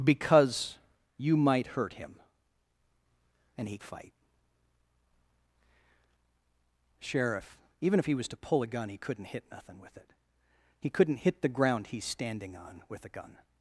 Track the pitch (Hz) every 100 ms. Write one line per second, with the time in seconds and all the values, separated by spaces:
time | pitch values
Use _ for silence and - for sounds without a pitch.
0 | 139 143 - 156 135 113 - - _ _
1 | _ - 143 156 139 127 120 - 101 -
2 | 82 - _ _ _ _ _ _ _ _
3 | _ _ _ _ _ - 107 101 - -
4 | - _ _ _ _ _ _ _ _ _
5 | _ _ _ _ _ _ _ _ _ _
6 | _ _ _ _ _ _ _ _ _ _
7 | - 143 123 101 - - _ _ 170 196
8 | 151 135 113 - - 151 113 120 104 98
9 | - 110 95 123 _ 95 - 90 - -
10 | _ _ _ _ _ _ _ _ 147 -
11 | 170 135 185 - 143 123 135 117 101 117
12 | - - 117 110 98 90 87 85 - 104
13 | 104 95 85 - _ _